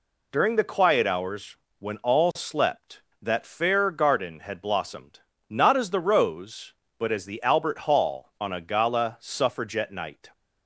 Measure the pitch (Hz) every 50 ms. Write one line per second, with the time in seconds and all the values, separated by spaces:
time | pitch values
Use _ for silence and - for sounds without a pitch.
0 | _ _ _ _ _ _ - 139 175 220 233 214 202 - - - 185 175 151 123
1 | 107 98 92 90 92 92 101 104 - - - _ _ _ _ _ 101 104 104 -
2 | - 123 127 147 165 180 - - - - - 151 127 87 - _ _ _ - -
3 | _ _ _ _ - 110 110 113 - - - - 165 180 196 202 202 196 170 143
4 | 156 147 135 110 95 87 80 78 - 101 101 85 101 104 104 95 85 - - 73
5 | 65 71 _ - _ _ _ _ _ _ 107 117 151 214 269 269 233 180 185 190
6 | 160 190 214 190 120 92 78 85 92 110 - - - - _ _ _ _ _ _
7 | 113 110 110 101 87 98 101 113 - 123 143 156 143 - - - - - 147 131
8 | 92 76 67 65 - _ _ _ 104 98 92 90 82 82 104 107 113 120 123 117
9 | 117 113 113 _ - - - - 139 120 - - 117 104 - 110 - - 98 92
10 | 85 78 71 _ - - _ _ _ _ _ _ _